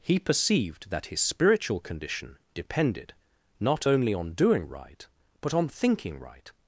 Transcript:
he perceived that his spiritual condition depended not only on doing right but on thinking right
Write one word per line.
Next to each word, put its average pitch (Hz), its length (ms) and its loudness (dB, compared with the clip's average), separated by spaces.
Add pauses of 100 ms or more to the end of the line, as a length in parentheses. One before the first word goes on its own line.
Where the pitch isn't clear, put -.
he 180 180 2
perceived - 680 0
that 78 180 -6
his - 140 -4
spiritual 185 580 2
condition - 580 -10 (160)
depended 107 600 -2 (460)
not 139 280 0
only 131 280 4
on 82 200 -4
doing 135 340 2
right 67 380 -16 (360)
but 143 120 -2
on 165 140 2
thinking 131 520 0
right 64 320 -18 (160)